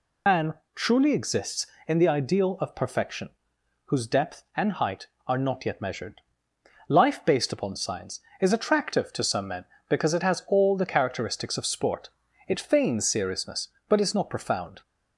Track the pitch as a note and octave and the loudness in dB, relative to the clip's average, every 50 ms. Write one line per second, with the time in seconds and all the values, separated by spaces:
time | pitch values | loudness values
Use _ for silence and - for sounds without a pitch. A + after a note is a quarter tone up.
0 | _ _ _ _ _ G3+ F#3+ E3+ D#3 D#3+ - _ _ _ _ - - - A#3 C4 | _ _ _ _ _ 2 4 4 2 -2 -4 _ _ _ _ -6 2 2 4 4
1 | C4+ D4+ C4 D3+ G#2 - - G#2 G2 - - - - - _ - - - D#3+ E3+ | 6 4 2 0 -2 -2 -2 -2 -2 -4 -8 -8 -8 -8 _ -16 -4 -2 2 4
2 | F3 E3+ D3 D3 C#3 B2 F3+ G3 F#3+ F#3 F#3+ F#3 C#3+ - - - C3 - - A#2+ | 4 4 4 0 0 0 2 2 2 0 0 -2 -6 -6 -2 -4 -4 -2 0 -2
3 | G#2 - - - - - _ _ _ _ _ _ _ _ _ _ _ - D3 C3+ | -2 -2 -6 -12 -12 -12 _ _ _ _ _ _ _ _ _ _ _ -2 -2 -2
4 | A#2 A2+ - A2+ D#3 - - - _ _ _ D#3 F#3 G#3+ F3+ - B2 G2+ F#2+ - | 0 2 0 0 0 0 -6 -20 _ _ _ -2 -2 -2 0 0 -2 -2 -2 -8
5 | - _ _ _ _ - B2+ C3 C3+ C3+ B2 - - A2+ F#2+ - G#2 F#2+ F2 - | -14 _ _ _ _ -4 -2 0 0 -2 -2 -2 -4 -6 -6 -4 -6 -6 -6 -8
6 | F2 F2+ - _ _ _ _ _ _ _ _ _ _ _ _ _ - - C3+ E3 | -10 -12 -14 _ _ _ _ _ _ _ _ _ _ _ _ _ -4 4 6 6
7 | A3+ C#4+ - - - - D3 B2+ - - A2+ - - G2 G2 - - - F#2 F2+ | 6 6 2 0 2 2 2 2 2 -4 -6 -6 -6 -8 -6 -8 -6 -8 -8 -10
8 | F#2 G2+ - - _ _ - _ G3 F#3 G#3+ A3+ - - D#4 D4+ D4 - - C3+ | -10 -14 -16 -18 _ _ -4 _ 0 2 2 0 2 0 0 0 0 0 -2 -2
9 | - - - - A2+ - - G#2+ G2 G2 F#2 F2+ - _ _ _ _ _ D3+ - | -2 -2 -6 -4 -4 -2 -2 -4 -4 -6 -10 -10 -12 _ _ _ _ _ 0 0
10 | - D#3 D#3+ F3 F3 F#3+ F3 - - - G3 G3 G3 G3 G3 F#3 F#3 - - D3+ | 2 0 0 2 0 0 0 -2 -2 2 4 4 4 4 2 0 -2 0 2 0
11 | C3 B2 - - A2+ G2+ - - - - - - - - - - - A2+ F2 - | 0 0 -2 -4 -6 -6 -4 -8 -6 -6 -6 -6 -4 -6 -4 -2 -2 -2 -2 -4
12 | - - _ _ _ _ _ _ _ - F#3+ - - - D4+ D4 C4+ F#3 A#2+ G#2+ | -8 -20 _ _ _ _ _ _ _ -6 -4 -4 0 2 2 2 4 2 0 0
13 | F#2+ - - A2+ F#2+ F#2 F#2+ - - - - - - _ _ _ _ _ G#3 G#3 | -2 0 0 0 -2 -2 -4 -6 -8 -8 -8 -10 -10 _ _ _ _ _ 2 2
14 | G3+ - - G3+ E3+ - - - - - A#2 F#2 F2 E2+ G2+ - _ _ _ _ | 2 0 0 -2 -4 -2 -6 -8 -4 -2 -4 -4 -4 -10 -14 -20 _ _ _ _
15 | _ _ _ | _ _ _